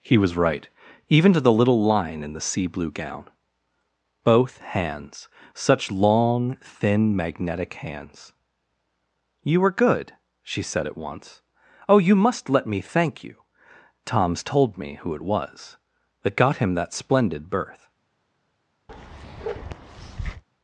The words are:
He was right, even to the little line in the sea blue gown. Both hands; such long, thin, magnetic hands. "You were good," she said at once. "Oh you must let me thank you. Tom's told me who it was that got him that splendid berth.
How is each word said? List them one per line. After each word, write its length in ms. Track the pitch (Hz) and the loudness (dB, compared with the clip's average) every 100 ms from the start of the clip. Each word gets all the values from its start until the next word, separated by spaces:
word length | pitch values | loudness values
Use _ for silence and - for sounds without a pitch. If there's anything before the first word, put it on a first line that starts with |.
He 160 | - 113 | 4 4
was 180 | 95 | 4
right, 320 | 85 85 73 - _ - - _ | 2 0 0 -12 _ -20 -20 _
even 240 | 156 185 | 4 6
to 60 | 170 | 6
the 120 | 127 | 4
little 320 | 110 123 120 | 4 4 4
line 400 | 107 107 80 80 | 2 0 -2 -8
in 100 | 76 | -10
the 80 | 78 | -10
sea 260 | - - 90 | -6 -4 -4
blue 240 | 92 85 | -4 -6
gown. 380 | - 78 - - _ _ _ _ _ _ _ _ _ | -6 -12 -12 -18 _ _ _ _ _ _ _ _ _
Both 340 | - 117 127 - | 4 4 2 -6
hands; 680 | - 101 82 73 71 - - _ - | -8 -6 -4 -8 -14 -20 -20 _ -20
such 380 | - - 131 - | -4 2 2 2
long, 680 | 98 104 110 120 120 123 131 | 2 2 4 2 0 -2 -8
thin, 540 | - - 104 104 110 | -16 -4 0 2 2
magnetic 600 | 98 85 - 87 85 87 | 0 -4 -6 -6 -6 -8
hands. 580 | - - 73 71 - - _ _ _ _ _ _ _ _ _ _ _ | -10 -12 -12 -16 -20 -20 _ _ _ _ _ _ _ _ _ _ _
"You 180 | 139 170 | -2 2
were 100 | 190 | 0
good," 420 | 185 240 95 69 _ _ _ | 2 2 2 -4 _ _ _
she 180 | - - | -10 -8
said 260 | 95 - 73 | -4 -4 -6
at 100 | - | -8
once. 460 | 73 73 - - _ _ _ _ - | -12 -12 -16 -20 _ _ _ _ 4
"Oh 100 | 202 | 4
you 180 | 175 202 | 6 4
must 320 | 220 - - | 4 -2 0
let 180 | 135 117 | 0 0
me 140 | 98 | -6
thank 420 | - 170 160 - | -2 -2 -2 -4
you. 120 | - - _ _ _ - _ _ - | -20 -20 _ _ _ -20 _ _ -4
Tom's 360 | 113 87 85 | 0 0 -2
told 360 | - 143 127 92 | -2 0 0 -2
me 180 | 73 73 | -14 -10
who 180 | 87 | -8
it 80 | 76 | -8
was 540 | 85 104 65 - - - _ _ _ _ | -4 -4 -4 -14 -20 -20 _ _ _ _
that 140 | 101 - | -6 2
got 220 | 123 143 | 0 2
him 160 | 101 | -2
that 200 | 87 82 | -2 -4
splendid 560 | - - 131 110 76 82 | -10 0 2 2 -4 -6
berth. 400 | 95 - - _ _ _ _ _ _ _ _ _ _ - - - - - - 440 415 - - - - - - - - _ _ | -6 -6 -14 _ _ _ _ _ _ _ _ _ _ -20 -20 -20 -20 -20 -12 -10 -10 -12 -14 -16 -20 -16 -8 -8 -8 _ _